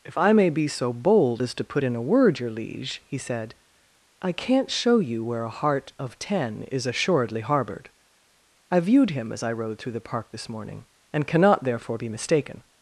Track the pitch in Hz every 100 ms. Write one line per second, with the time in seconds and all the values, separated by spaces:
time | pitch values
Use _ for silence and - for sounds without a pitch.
0 | - - 185 220 185 151 151 - 123 120
1 | 147 214 131 113 123 - 127 147 131 120
2 | 123 247 240 139 120 110 113 113 135 -
3 | _ 135 - 120 110 - _ _ _ _
4 | _ _ 185 175 - 262 247 - 240 240
5 | 143 113 113 117 113 - 147 139 - -
6 | 131 - - 202 120 104 - 135 123 -
7 | - 165 117 110 110 143 110 92 - _
8 | _ _ _ _ _ _ _ 180 175 269
9 | 240 131 113 110 117 113 113 107 131 113
10 | - 120 107 110 - 110 104 104 - _
11 | _ 151 147 170 196 202 127 117 - 113
12 | 117 110 - 156 - - _ _